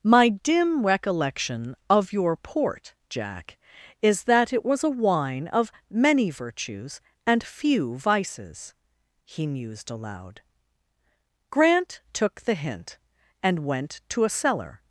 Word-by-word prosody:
"My 240 +2 +8
dim 310 - +2
recollection 140 - -1
of 195 -1 +5
your 180 -5 0
port, 295 - -4
Jack, - - -9 0.4
is 210 -3 +3
that 240 0 +5
it 235 -3 -1
was 275 +2 +1
a 315 - +3
wine 165 - 0
of 230 -1 +1 0.2
many 250 - +4
virtues 120 -1 -10 0.3
and 235 0 +4
few 240 - -1
vices," 135 - -2 0.5
he 160 - -7
mused 120 -7 -8
aloud. 100 -5 -12 1.1
Grant 335 +5 +4
took 210 -3 -1
the 230 - 0
hint, 145 - -9 0.5
and 180 -5 +1
went 140 +2 -5
to 230 - 0
a 220 - +3
cellar. - - -1
195 Hz, 125 wpm, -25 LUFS, -, 1.1 s, My